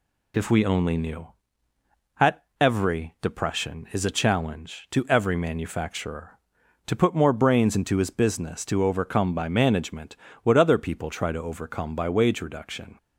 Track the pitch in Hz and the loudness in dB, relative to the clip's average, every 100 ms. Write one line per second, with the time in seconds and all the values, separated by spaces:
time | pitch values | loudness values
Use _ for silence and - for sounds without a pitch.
0 | _ _ _ 110 101 113 104 92 87 82 | _ _ _ -4 4 4 4 2 2 0
1 | 80 80 82 _ _ _ _ _ _ _ | -4 -8 -14 _ _ _ _ _ _ _
2 | _ - 143 - _ _ 139 110 95 82 | _ 2 2 2 _ _ 2 4 0 -2
3 | 80 _ 90 - 80 - 76 80 - 101 | -6 _ -6 -4 -4 -4 -8 -10 -8 -4
4 | 95 - 110 92 80 76 80 - - 135 | -2 2 2 2 -2 -8 -14 -18 -4 -4
5 | 127 127 98 87 82 80 80 - 80 - | 2 2 2 -2 -2 -4 -6 -6 -6 -8
6 | 78 76 - _ _ _ _ _ - - | -10 -12 -14 _ _ _ _ _ -8 0
7 | 180 170 147 117 131 127 110 101 90 95 | 0 4 2 4 4 4 2 0 0 0
8 | 92 - 117 - 82 80 - 98 95 92 | 0 0 0 0 -10 -10 -4 0 0 0
9 | 92 113 92 85 82 92 135 95 80 80 | -2 0 0 -2 -2 2 2 2 -2 -12
10 | 78 - - - 117 120 165 120 - 80 | -14 -20 -20 -2 2 4 6 2 0 -6
11 | 78 - 85 80 82 78 78 - 78 78 | -8 -4 -4 -2 -6 -8 -10 -8 -6 -4
12 | 85 95 117 117 78 76 - - 71 - | -2 2 2 2 -8 -12 -12 -14 -14 -20
13 | _ | _